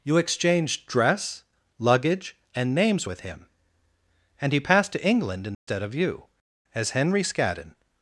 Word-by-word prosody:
You 155 Hz, +2 st, +2 dB
exchanged 170 Hz, -2 st, +1 dB
dress, -, -, +1 dB, 0.3 s
luggage, 140 Hz, +11 st, +1 dB, 0.2 s
and 125 Hz, +1 st, -1 dB
names 195 Hz, -, +2 dB
with 90 Hz, -3 st, -9 dB
him, -, -, -13 dB, 0.9 s
and 140 Hz, 0 st, -1 dB
he 145 Hz, -, +3 dB
passed 195 Hz, +7 st, +4 dB
to -, -, -5 dB
England 180 Hz, -, 0 dB
instead 100 Hz, -1 st, -7 dB
of 105 Hz, +6 st, -7 dB
you 185 Hz, +3 st, -2 dB, 0.5 s
as 110 Hz, -1 st, -1 dB
Henry 180 Hz, +10 st, +1 dB
Scaddon. -, -, -2 dB
155 Hz, 140 wpm, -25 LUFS, 120-185 Hz, 0.9 s, passed